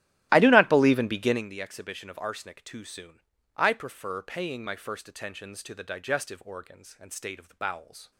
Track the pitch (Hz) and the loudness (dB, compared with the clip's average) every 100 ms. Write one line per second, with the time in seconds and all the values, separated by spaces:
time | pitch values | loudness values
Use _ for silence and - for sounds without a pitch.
0 | _ _ _ 156 247 233 180 147 135 127 | _ _ _ 6 10 8 8 6 6 4
1 | 113 107 120 120 104 98 95 - 98 95 | 0 0 0 0 -4 -12 -12 -12 -12 -14
2 | 95 90 107 107 95 85 - 117 101 - | -14 -10 -10 -10 -16 -18 -16 -16 -14 -16
3 | 87 80 _ _ _ - 190 226 131 - | -18 _ _ _ _ 0 0 0 -10 -10
4 | 101 92 - 170 175 127 107 98 - 107 | -8 -8 -8 -8 -8 -8 -10 -10 -10 -12
5 | - - 101 98 98 101 - 101 95 90 | -14 -14 -12 -12 -16 -16 -16 -14 -12 -12
6 | 90 143 - 92 101 92 90 95 95 - | -4 -4 -4 -14 -12 -14 -14 -20 -20 -20
7 | 101 - 101 92 87 _ 101 85 80 - | -18 -12 -12 -12 _ _ -8 -8 -14 -20
8 | - | -20